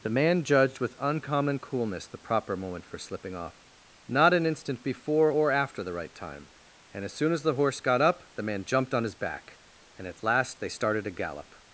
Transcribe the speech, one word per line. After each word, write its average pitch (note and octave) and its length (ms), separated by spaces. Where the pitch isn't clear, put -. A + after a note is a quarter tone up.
The A2+ 60
man D#3 340
judged C3+ 360
with B2 200
uncommon C#3+ 600
coolness A2 480
the - 100
proper G#2 400
moment F2+ 280
for - 120
slipping F#2 380
off, F2 280
not D3+ 260
an E3 140
instant D3 340
before D3+ 500
or D3+ 220
after C3+ 320
the F2+ 80
right E2+ 220
time; D2 340
and G2+ 100
as G2 80
soon D#3 220
as D3+ 80
the D3+ 120
horse C3+ 280
got B2+ 180
up, E3 240
the - 60
man G#2 220
jumped C3 300
on A#2 100
his G#2 100
back, - 440
and F#2 100
at - 160
last A#2+ 360
they F#2 100
started G#2+ 360
a G#2 40
gallop. E2 440